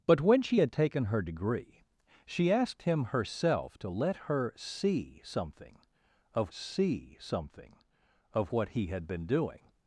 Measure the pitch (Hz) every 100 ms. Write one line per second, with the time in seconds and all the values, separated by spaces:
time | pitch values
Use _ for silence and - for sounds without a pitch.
0 | - 160 165 262 247 233 143 - 156 143
1 | 110 110 85 82 101 117 - _ _ _
2 | _ - - - 175 220 254 - - 160
3 | 123 127 104 - 170 117 64 - 101 92
4 | 160 190 - 143 120 - - - 196 165
5 | 73 - - 117 80 - - - _ _
6 | _ _ _ 117 104 - - - 190 101
7 | - - - 101 76 - - _ _ _
8 | _ _ _ 110 98 120 101 120 92 92
9 | 82 87 85 147 143 - _ _